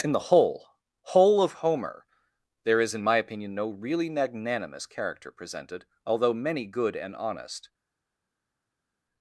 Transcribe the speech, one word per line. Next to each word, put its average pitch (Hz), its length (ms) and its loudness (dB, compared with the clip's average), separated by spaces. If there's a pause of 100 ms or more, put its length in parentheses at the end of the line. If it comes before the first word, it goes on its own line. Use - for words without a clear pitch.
In 151 100 0
the - 200 2
whole 131 340 4 (360)
whole 196 400 6
of 170 100 0
Homer 151 540 -4 (560)
there 113 180 4
is 113 140 0
in 104 80 -6
my 113 140 4
opinion 107 360 -4
no 104 160 -4
really 135 400 -4
magnanimous 117 800 -4
character - 420 -8
presented, 87 560 -12 (220)
although 117 260 2
many 131 320 -4
good 104 300 -2
and 92 200 -10
honest. 92 540 -10 (1500)